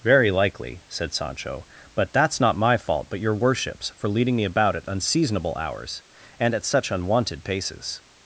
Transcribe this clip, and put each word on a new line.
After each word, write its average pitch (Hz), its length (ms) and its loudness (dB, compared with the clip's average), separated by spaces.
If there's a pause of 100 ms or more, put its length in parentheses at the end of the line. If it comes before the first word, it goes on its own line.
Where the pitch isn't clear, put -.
"Very 117 280 6
likely," 90 560 0
said - 260 -6
Sancho, 69 540 -8 (260)
"but 101 180 0
that's 147 280 2
not 107 180 4
my 117 180 4
fault, 78 360 -2
but 98 80 -6
your 107 160 0
worship's, - 600 -2
for - 140 -4
leading 120 260 2
me 110 100 2
about 101 300 2
at 82 120 -8
unseasonable 98 720 0
hours 62 440 -8 (380)
and 117 160 2
at 104 100 -4
such - 240 0
unwonted 92 540 0
paces." - 580 -6 (240)